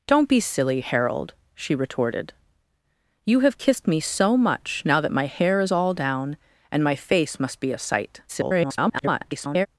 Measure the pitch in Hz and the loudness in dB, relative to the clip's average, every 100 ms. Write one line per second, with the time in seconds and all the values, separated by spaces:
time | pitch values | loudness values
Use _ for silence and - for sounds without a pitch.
0 | - 294 285 254 - - 131 131 - 123 | 4 2 4 2 2 -2 0 0 0 0
1 | 123 - - _ _ - - 139 135 - | 0 -2 -8 _ _ -14 -4 -2 -2 -2
2 | 120 - - _ _ _ _ _ _ _ | -2 -2 -10 _ _ _ _ _ _ _
3 | _ _ - 254 269 - - 254 - 160 | _ _ 0 4 2 2 0 2 0 0
4 | - - 196 254 220 135 - - 160 147 | -2 0 2 4 2 0 -4 -4 2 2
5 | 151 135 139 - 180 196 190 180 180 180 | 2 -2 -4 0 0 2 0 0 0 -2
6 | 135 131 139 151 _ _ _ 147 147 139 | -2 -2 -6 -10 _ _ _ 0 0 0
7 | - 185 147 - 131 - 131 117 - 107 | 2 2 2 -4 -6 -4 -6 -6 -2 -4
8 | - - - - 135 185 151 - 180 117 | -4 -16 -14 -6 -2 0 0 0 -2 0
9 | - 143 - 143 143 143 - | -2 -4 -6 -8 -4 -2 -2